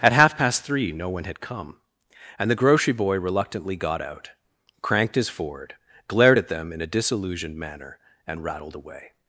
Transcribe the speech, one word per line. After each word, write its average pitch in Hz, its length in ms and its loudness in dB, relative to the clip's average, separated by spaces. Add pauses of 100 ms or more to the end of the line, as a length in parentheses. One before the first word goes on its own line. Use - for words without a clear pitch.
At 117 120 6
half 151 220 6
past 123 280 0
three 135 280 -2
no 85 180 -6
one 92 160 -6
had - 160 -10
come, 90 360 -12 (640)
and 101 100 0
the 120 60 4
grocery 139 380 4
boy 98 260 0
reluctantly 95 560 -2
got 82 260 -4
out, 73 300 -12 (500)
cranked 107 320 2
his 120 160 0
Ford, 71 460 -10 (320)
glared 123 320 8
at 95 100 0
them 80 240 -6
in 80 80 -10
a 82 80 -4
disillusioned 90 680 -4
manner, 73 420 -12 (260)
and 80 180 -10
rattled 76 320 -10
away. 73 360 -16 (160)